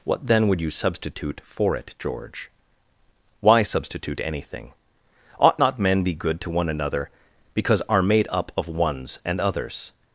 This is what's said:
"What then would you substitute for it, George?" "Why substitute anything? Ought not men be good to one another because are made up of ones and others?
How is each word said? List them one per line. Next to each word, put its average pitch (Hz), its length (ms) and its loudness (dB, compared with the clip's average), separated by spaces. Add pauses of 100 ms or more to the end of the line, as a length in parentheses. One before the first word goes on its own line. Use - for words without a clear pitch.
"What - 240 -2
then 110 200 4
would 92 140 2
you 80 100 -2
substitute - 720 -4
for 98 300 0
it, - 240 -10
George?" 60 500 -8 (880)
"Why 110 240 6
substitute 78 560 -4
anything? 69 520 -8 (680)
Ought - 200 6
not 131 200 2
men 95 240 4
be 90 100 0
good 80 280 -2
to - 80 -6
one 85 200 0
another 73 400 -2 (440)
because 110 360 2
are 101 120 4
made 104 260 4
up - 280 -4
of 82 120 -2
ones 78 560 -2
and 90 160 -2
others? 85 520 -4 (220)